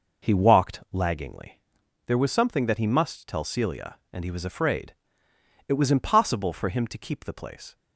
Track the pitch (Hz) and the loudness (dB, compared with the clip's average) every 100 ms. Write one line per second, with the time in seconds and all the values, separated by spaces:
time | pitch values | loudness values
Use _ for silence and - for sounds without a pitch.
0 | _ _ - 98 101 101 - - - 92 | _ _ 0 4 6 6 4 -10 -8 -2
1 | 87 82 67 50 50 - _ _ _ _ | -2 -2 -8 -12 -18 -20 _ _ _ _
2 | - 123 135 - - 143 117 110 110 135 | -2 0 2 2 0 0 0 2 2 2
3 | 165 - - 82 76 - 107 67 50 - | 0 -6 -6 -6 -4 -2 -2 -4 -10 -16
4 | _ 90 87 87 90 - 160 82 - _ | _ -6 -4 -4 -6 -2 -2 -2 -6 _
5 | _ _ _ _ _ _ - 143 131 139 | _ _ _ _ _ _ -2 2 4 2
6 | - 214 226 104 95 - 98 113 117 - | 4 2 2 -2 -2 -2 -2 -2 -4 -8
7 | - 117 - - - - - _ _ | -10 -8 -8 -10 -12 -14 -20 _ _